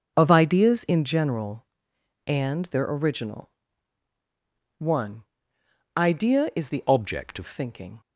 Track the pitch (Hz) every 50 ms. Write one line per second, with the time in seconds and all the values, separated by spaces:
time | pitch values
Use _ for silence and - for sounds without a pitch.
0 | _ _ _ 156 160 147 175 165 165 151 180 185 208 233 240 233 - - 175 165
1 | 147 - 160 160 156 143 123 113 107 104 104 113 _ _ _ _ _ _ _ _
2 | _ _ _ _ _ - 143 143 135 135 143 170 180 - - 131 135 - 147 143
3 | 151 156 139 - 120 107 104 - - _ _ _ _ _ _ _ _ _ _ _
4 | _ _ _ _ _ _ _ _ _ _ _ _ _ _ _ _ 156 160 160 135
5 | 110 104 104 110 - _ _ _ _ _ _ _ _ _ _ _ _ _ _ -
6 | 170 175 170 147 214 233 262 277 294 330 - 143 131 - 143 131 - - 135 123
7 | 104 - - 69 - - - - 90 - - - 139 120 - - 95 92 110 113
8 | _ _ _